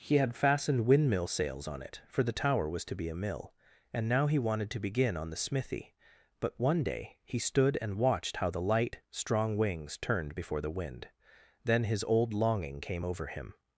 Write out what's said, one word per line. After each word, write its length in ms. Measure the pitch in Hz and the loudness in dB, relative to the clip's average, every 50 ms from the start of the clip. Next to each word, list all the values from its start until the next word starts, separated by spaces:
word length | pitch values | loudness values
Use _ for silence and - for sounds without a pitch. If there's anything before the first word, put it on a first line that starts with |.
| - | 2
He 120 | - 147 | 4 4
had 200 | 139 135 120 117 | 4 4 2 0
fastened 520 | - - 139 143 143 - - 139 123 113 | 2 2 4 4 2 2 0 2 2 6
windmill 400 | 117 135 147 156 135 107 90 87 | 6 6 6 6 4 2 2 0
sails 400 | 87 - - 82 71 65 69 71 | -2 0 0 0 -2 -2 -6 -6
on 160 | 78 73 67 67 | -8 -8 -8 -10
it, 180 | - - - - | -12 -14 -16 -18
for 160 | _ - - 123 | _ -2 0 0
the 100 | 117 110 | 0 -2
tower 340 | - - 143 139 110 78 | -2 0 0 0 2 0
was 160 | 76 82 85 - | -2 -2 -4 -6
to 100 | - 98 | -6 -6
be 120 | 95 85 | -4 -4
a 60 | 82 82 | -4 -4
mill, 400 | 87 101 104 85 - - - _ _ _ - _ _ _ _ - | -4 -4 -4 -4 -6 -8 -14 _ _ _ -20 _ _ _ _ -4
and 160 | 120 110 113 | -2 0 2
now 160 | 123 131 147 | 2 2 4
he 140 | 147 156 143 | 4 2 2
wanted 320 | 117 110 110 107 107 101 | 2 2 0 0 -2 -4
to 80 | - - | -4 -4
begin 360 | 107 101 104 123 131 117 92 | -4 -2 2 2 2 2 2
on 140 | 78 80 82 | -2 -4 -4
the 60 | 80 | -6
smithy. 580 | - - - 139 135 - - - 52 - - _ _ _ - - _ _ _ _ _ | -6 -4 -2 -2 -4 -2 -4 -8 -8 -8 -12 _ _ _ -20 -20 _ _ _ _ _
But 200 | - - _ - | -4 -4 _ 0
one 240 | 117 135 165 175 135 | 0 2 2 2 0
day 360 | - 64 57 - - - _ _ | -2 -2 -4 -8 -10 -16 _ _
he 140 | - - | -6 -4
stood 400 | 120 - - - 139 131 139 139 - | -2 -2 0 2 4 4 4 2 0
and 200 | - 107 98 101 | -4 -4 -2 2
watched 380 | 120 131 113 85 - - - | 2 2 2 0 -2 -8 -4
how 120 | - 98 87 | -2 -2 -2
the 140 | - 87 90 | 0 0 0
light, 380 | 98 110 113 120 - - - _ _ | 2 2 2 2 -2 -4 -12 _ _
strong 460 | - - - - 120 107 110 110 107 | -10 -8 -2 0 0 0 2 0 2
wings 400 | 104 110 104 87 80 76 71 - | 2 2 0 0 -4 -8 -10 -10
turned 360 | - - - 117 92 78 73 76 | -8 -4 -2 -2 -2 -2 -4 -6
before 260 | 90 85 - 78 76 | -8 -4 -4 -4 -2
the 120 | 76 76 | -2 -2
wind. 380 | 80 92 87 71 62 60 - - _ _ _ - - - - _ _ _ _ | -4 -4 -6 -6 -8 -12 -14 -16 _ _ _ -20 -20 -20 -20 _ _ _ _
Then 200 | 117 117 117 117 | 2 2 2 2
his 200 | 101 113 98 - | 0 0 -2 2
old 300 | - 113 113 120 117 107 | 2 4 4 4 2 2
longing 480 | 104 110 113 113 101 82 69 67 73 | 2 4 4 2 2 -2 -4 -6 -8
came 240 | - - 92 85 | -6 -4 -4 -2
over 240 | 85 90 90 - 78 | -2 -2 -2 -4 -6
him. 280 | - - - 65 50 - _ _ _ _ | -6 -6 -8 -10 -10 -14 _ _ _ _